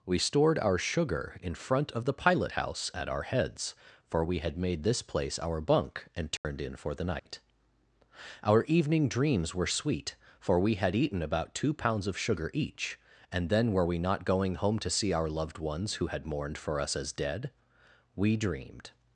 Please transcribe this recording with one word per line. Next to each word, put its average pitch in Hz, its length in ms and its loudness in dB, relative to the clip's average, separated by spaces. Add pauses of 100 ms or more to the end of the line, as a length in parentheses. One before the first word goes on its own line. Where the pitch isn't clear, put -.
We 92 120 2
stored 151 420 4
our 92 200 2
sugar 85 600 -2
in - 120 -4
front - 380 0
of 120 140 -4
the 135 80 0
pilot 139 400 4
house - 400 -4
at 71 140 -4
our 69 140 -2
heads, 76 540 -2 (320)
for 82 180 2
we 87 140 0
had 78 180 -2
made 90 260 0
this 113 200 2
place 71 340 -2
our 82 240 -2
bunk 110 540 0
and 80 160 -4
turned 71 280 -6
in 67 160 -6
for 73 200 -6
the 78 80 -6
night. 85 360 -4 (1040)
Our 107 200 6
evening 156 460 4
dreams 117 440 2
were 90 140 0
sweet, - 480 -4 (240)
for 87 200 4
we 107 160 4
had 92 200 0
eaten 104 260 0
about 80 320 -2
two 135 180 0
pounds 110 360 -4
of 95 100 -4
sugar 80 360 -2
each, - 460 -6 (320)
and 87 180 -2
then 110 240 4
were 92 120 4
we 85 140 0
not 90 260 0
going 95 300 2
home 107 240 2
to - 100 -4
see 95 240 0
our 82 160 2
loved 78 300 -4
ones 78 360 -2
who 90 120 0
had 73 180 -6
mourned 73 320 -4
for 76 220 -2
us 71 160 -2
as 69 160 -4
dead? 80 400 -4 (640)
We 107 220 2
dreamed - 540 -4 (240)